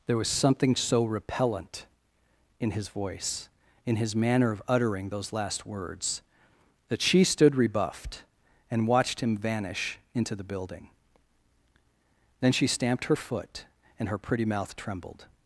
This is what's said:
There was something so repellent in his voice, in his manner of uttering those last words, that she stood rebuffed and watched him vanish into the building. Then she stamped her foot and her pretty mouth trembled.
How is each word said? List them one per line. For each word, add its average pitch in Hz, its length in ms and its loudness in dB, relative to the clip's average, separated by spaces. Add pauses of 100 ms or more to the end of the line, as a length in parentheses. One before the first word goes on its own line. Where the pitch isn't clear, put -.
There 120 100 2
was 110 100 0
something 131 480 4
so 117 300 2
repellent 107 800 -4 (720)
in 113 120 -2
his 101 180 -6
voice, - 600 -6 (360)
in 120 100 2
his 110 200 -2
manner 120 360 4
of 101 160 -6
uttering 110 420 0
those 98 240 -6
last 104 340 -4
words, 90 560 -6 (680)
that 117 120 -2
she 185 220 6
stood 147 320 6
rebuffed 107 680 0 (460)
and 113 180 0
watched 123 340 2
him 113 160 0
vanish 107 640 -6 (140)
into 113 220 0
the 98 80 -12
building. 92 440 -8 (1500)
Then 127 120 6
she 139 140 2
stamped 123 380 0
her 156 100 4
foot - 500 -8 (340)
and 107 100 -4
her 104 80 -2
pretty 117 280 -2
mouth 104 300 -2
trembled. - 520 -12 (180)